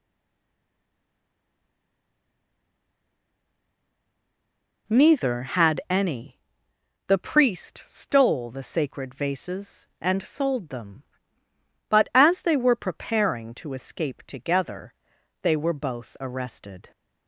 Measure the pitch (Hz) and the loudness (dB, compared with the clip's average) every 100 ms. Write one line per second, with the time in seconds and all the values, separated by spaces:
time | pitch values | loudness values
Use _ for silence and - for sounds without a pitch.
0 | _ _ _ _ _ _ _ _ _ _ | _ _ _ _ _ _ _ _ _ _
1 | _ _ _ _ _ _ _ _ _ _ | _ _ _ _ _ _ _ _ _ _
2 | _ _ _ _ _ _ _ _ _ _ | _ _ _ _ _ _ _ _ _ _
3 | _ _ _ _ _ _ _ _ _ _ | _ _ _ _ _ _ _ _ _ _
4 | _ _ _ _ _ _ _ _ _ 220 | _ _ _ _ _ _ _ _ _ 4
5 | 311 302 127 120 127 - 160 151 - 185 | 6 4 2 -4 -4 2 2 2 -2 -2
6 | 196 123 - _ _ _ _ _ _ _ | 0 -4 -10 _ _ _ _ _ _ _
7 | - 196 - 294 269 180 - - - - | 0 0 2 2 2 0 -12 -14 -16 -16
8 | - 277 247 139 120 131 131 170 147 - | 2 4 4 2 -4 -8 -4 -2 -2 -4
9 | 131 127 143 139 - 185 202 - - _ | -10 -4 -4 -4 -6 -6 -8 -14 -16 _
10 | 185 190 - - 277 254 165 127 101 101 | -2 -2 -4 -4 -2 -2 -6 -10 -10 -16
11 | _ _ _ _ _ _ _ _ _ 214 | _ _ _ _ _ _ _ _ _ 2
12 | - 254 302 359 339 294 247 240 - - | 4 6 6 4 0 2 2 2 -2 -8
13 | - 220 202 120 113 120 151 131 - - | -2 0 2 -2 -8 -10 -8 -6 -8 -4
14 | 147 - - 131 - 180 170 95 101 _ | -6 -6 -12 -10 0 0 0 -10 -12 _
15 | _ _ _ _ 170 156 160 151 139 120 | _ _ _ _ 0 2 0 -2 -4 -6
16 | - - 131 127 123 - 101 92 - _ | -10 -10 -8 -6 -6 -8 -12 -14 -16 _
17 | _ _ | _ _